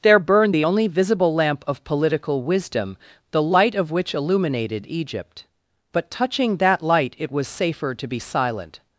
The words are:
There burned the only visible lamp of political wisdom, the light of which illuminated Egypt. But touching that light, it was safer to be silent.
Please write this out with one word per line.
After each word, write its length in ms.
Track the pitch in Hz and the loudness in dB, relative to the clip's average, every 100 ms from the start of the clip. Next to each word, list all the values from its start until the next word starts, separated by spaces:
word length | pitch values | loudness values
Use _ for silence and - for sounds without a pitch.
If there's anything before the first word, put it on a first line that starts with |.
There 140 | 214 214 | 8 6
burned 380 | 165 208 214 | 6 4 4
the 120 | 165 | 2
only 260 | 156 202 220 | 2 2 0
visible 440 | 160 190 208 175 | 0 0 2 2
lamp 320 | 160 151 143 - | 2 0 0 -4
of 160 | 135 | -6
political 600 | - 147 156 151 - 139 | -2 0 0 0 -2 -4
wisdom, 560 | 127 190 - 120 98 95 - _ _ | -2 -2 -2 -6 -6 -10 -20 _ _
the 100 | 156 | -2
light 340 | 156 180 220 | 2 4 4
of 160 | 202 160 | 0 -2
which 220 | 170 180 | -4 -2
illuminated 720 | 156 147 196 170 127 110 107 104 | -4 0 0 0 -2 -2 -6 -6
Egypt. 600 | 165 151 104 - - - _ _ _ _ | -8 -6 -8 -10 -20 -20 _ _ _ _
But 180 | 175 - | -4 -4
touching 460 | - 254 - 240 180 | -4 -4 0 -2 2
that 260 | 190 185 | 2 2
light, 320 | 160 165 131 - | 2 2 0 -6
it 140 | 151 | -6
was 160 | 143 135 | -4 -6
safer 480 | - 175 151 139 | -2 -4 -2 -6
to 120 | 123 123 | -6 -6
be 100 | 120 | -8
silent. 640 | - 147 127 110 82 - _ | -4 -2 -2 -4 -10 -18 _